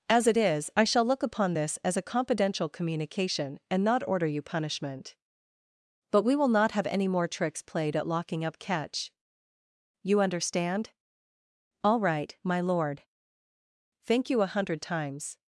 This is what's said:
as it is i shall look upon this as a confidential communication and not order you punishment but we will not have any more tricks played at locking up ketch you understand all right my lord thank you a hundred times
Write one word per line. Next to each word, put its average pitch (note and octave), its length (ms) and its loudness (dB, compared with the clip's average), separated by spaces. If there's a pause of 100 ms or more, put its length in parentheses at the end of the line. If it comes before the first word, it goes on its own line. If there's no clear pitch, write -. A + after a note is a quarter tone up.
as A3+ 180 4
it A3 100 4
is E3+ 380 2
i G#3+ 100 6
shall A#3 200 4
look C4 180 2
upon G3 320 0
this D3+ 300 -2
as F3+ 120 0
a F#3 60 -2
confidential G3+ 680 0
communication D#3+ 920 -4 (100)
and F#3+ 140 2
not A#3 220 2
order F3 200 0
you D3 160 -2
punishment D3+ 720 -6 (960)
but G#3 120 6
we B3 140 2
will D4 120 4
not G#3+ 240 4
have G3 140 0
any F#3+ 220 0
more F3 200 0
tricks - 340 -4
played D#3 340 -4
at D3+ 100 -2
locking E3 380 -4
up D#3+ 140 -6
ketch - 540 -6 (920)
you G3+ 180 2
understand F3+ 680 -2 (920)
all A3 180 4
right D#3+ 420 -2
my F3+ 180 0
lord E3+ 420 0 (1000)
thank B3+ 260 0
you A#3+ 140 2
a F#3+ 40 4
hundred F3+ 360 -2
times D3 560 -6 (180)